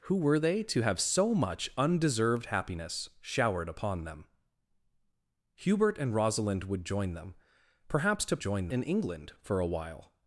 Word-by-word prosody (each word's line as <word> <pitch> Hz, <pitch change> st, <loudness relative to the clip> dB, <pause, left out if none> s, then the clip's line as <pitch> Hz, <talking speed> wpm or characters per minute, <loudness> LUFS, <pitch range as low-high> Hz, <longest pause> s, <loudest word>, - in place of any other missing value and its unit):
Who 185 Hz, -, +1 dB
were 155 Hz, -3 st, +4 dB
they 170 Hz, +8 st, +2 dB
to 205 Hz, -, +1 dB
have 100 Hz, -6 st, +1 dB
so 205 Hz, +5 st, +4 dB
much -, -, -1 dB
undeserved 130 Hz, -6 st, +2 dB
happiness 90 Hz, -4 st, -4 dB
showered 90 Hz, -7 st, 0 dB
upon 90 Hz, +1 st, -5 dB
them? 80 Hz, -1 st, -13 dB, 1.3 s
Hubert 210 Hz, +2 st, +3 dB
and 125 Hz, -6 st, -1 dB
Rosalind 110 Hz, -3 st, +1 dB
would 95 Hz, -2 st, -5 dB
join 100 Hz, -1 st, -2 dB
them, 90 Hz, +2 st, -13 dB, 0.5 s
perhaps 185 Hz, +7 st, +2 dB
to 175 Hz, -, 0 dB
join 100 Hz, -3 st, -2 dB
in 125 Hz, 0 st, 0 dB
England 150 Hz, -, -3 dB
for 95 Hz, -3 st, -1 dB
a 90 Hz, -, +1 dB
while. 80 Hz, -3 st, -7 dB
110 Hz, 150 wpm, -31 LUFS, -, 1.3 s, were